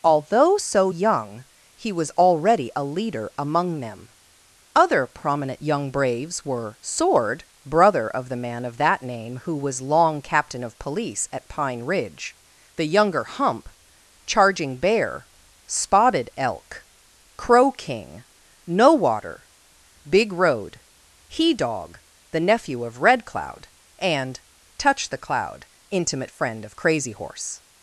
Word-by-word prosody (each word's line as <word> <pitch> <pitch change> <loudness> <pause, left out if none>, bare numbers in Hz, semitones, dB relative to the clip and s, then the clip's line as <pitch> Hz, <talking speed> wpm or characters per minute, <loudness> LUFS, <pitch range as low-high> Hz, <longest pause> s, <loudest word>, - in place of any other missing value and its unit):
Although 205 - +5
so 195 - +2
young, 170 - -1 0.3
he 225 - -7
was 165 -6 -3
already 180 +6 +4
a 145 - -3
leader 165 - -6
among 160 +2 -1
them. 110 -5 -13 0.6
Other - - +5
prominent 140 -3 -5
young 145 -2 -2
braves 140 +4 -2
were 120 -5 -6
Sword 355 +4 +1 0.2
(brother 165 +9 +5
of 130 0 -7
the 130 - -6
man 120 0 -7
of 120 -1 -9
that - - +2
name 120 0 -10
who 160 +4 -6
was 140 -2 -4
long 155 +2 +3
captain 150 -3 -1
of 120 -3 -12
police - - -4
at - - -10
Pine 130 -6 -5
Ridge), - - -5 0.4
the 165 - -1
younger 200 +5 +2
Hump, 275 - -2 0.6
Charging 180 - +3
Bear, 200 - 0 0.4
Spotted 230 - +3
Elk, - - -6 0.5
Crow 250 +3 +5
King, - - -11 0.4
No 225 - +7
Water, 315 - -1 0.6
Big 200 +4 +4
Road, 180 +1 0 0.5
He 330 0 +2
Dog, - - -5 0.3
the 160 - -1
nephew 165 - 0
of 120 +3 -12
Red 240 +4 +6
Cloud, - - -10 0.3
and 135 -8 -2 0.4
Touch 275 -1 +2
the - - -7
Cloud, - - -5 0.2
intimate 165 -8 -2
friend 110 -3 -5
of 105 - -19
Crazy 155 -7 +1
Horse. 105 - -9
155 Hz, 130 wpm, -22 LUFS, 130-200 Hz, 0.6 s, No